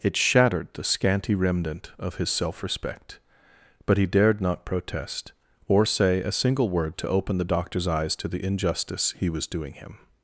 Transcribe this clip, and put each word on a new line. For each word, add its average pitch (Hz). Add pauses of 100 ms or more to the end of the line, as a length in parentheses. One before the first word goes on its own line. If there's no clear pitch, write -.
It 98
shattered 120
the -
scanty 101
remnant 90
of 90
his 85
self -
respect, - (680)
but 98
he 98
dared 101
not 90
protest - (340)
or 101
say 95
a 98
single 127
word 82
to -
open 95
the 90
Doctor's 87
eyes 80
to -
the 92
injustice 92
he 90
was 80
doing 76
him. - (260)